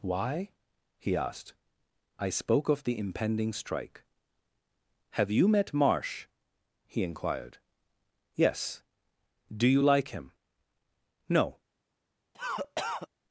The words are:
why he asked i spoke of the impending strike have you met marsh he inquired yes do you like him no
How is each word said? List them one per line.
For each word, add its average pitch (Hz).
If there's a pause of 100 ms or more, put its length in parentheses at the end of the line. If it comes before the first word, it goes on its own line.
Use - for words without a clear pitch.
why 117 (480)
he 92
asked 67 (640)
i 98
spoke 120
of 143
the 123
impending 110
strike - (1080)
have 104
you 120
met 202
marsh 123 (640)
he 110
inquired 78 (760)
yes - (760)
do 110
you 135
like 143
him 67 (960)
no 139 (1700)